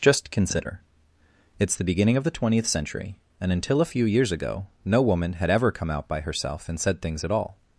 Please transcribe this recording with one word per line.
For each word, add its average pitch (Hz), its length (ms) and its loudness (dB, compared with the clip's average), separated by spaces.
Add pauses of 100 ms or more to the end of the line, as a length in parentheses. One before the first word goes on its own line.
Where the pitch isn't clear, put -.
"Just - 300 2
consider: - 500 -2 (760)
it's 98 160 0
the - 80 -4
beginning 101 340 4
of 135 60 0
the 160 80 0
twentieth 113 340 2
century, - 540 -6 (200)
and 92 120 0
until 113 300 2
a 165 100 0
few 120 140 0
years 110 260 2
ago 69 340 -4 (180)
no 104 160 4
woman 87 340 2
had 85 180 0
ever 113 200 4
come - 200 -6
out 73 180 -4
by 78 140 -4
herself 76 480 -8
and 82 100 -6
said 92 220 -2
things 80 200 -4
at 87 100 -4
all. 104 260 -4 (200)